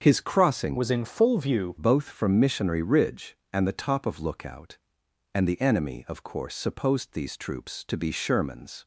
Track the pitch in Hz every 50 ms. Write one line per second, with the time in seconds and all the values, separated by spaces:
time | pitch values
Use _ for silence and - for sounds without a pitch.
0 | - 151 135 - - - - 196 185 156 131 - - 76 - 127 123 110 127 120
1 | 117 - - - 226 254 247 185 123 135 131 107 92 90 85 - 78 110 127 147
2 | 143 - - - - 98 95 107 127 139 - - 104 90 82 82 82 92 135 156
3 | 104 62 62 - - - _ _ _ _ - 98 95 95 95 - - - 139 135
4 | - 110 80 - 78 80 76 - - 67 64 71 80 _ - _ _ _ _ _
5 | _ _ _ _ _ _ _ 101 95 87 90 - 123 139 113 90 76 69 64 60
6 | 64 - 80 - _ - - 76 65 62 - - - 113 - - - 135 139 127
7 | - _ _ 82 71 65 - - - - 71 62 - - - - - - - 80
8 | 80 80 78 - - - 131 110 80 69 60 57 - - - - -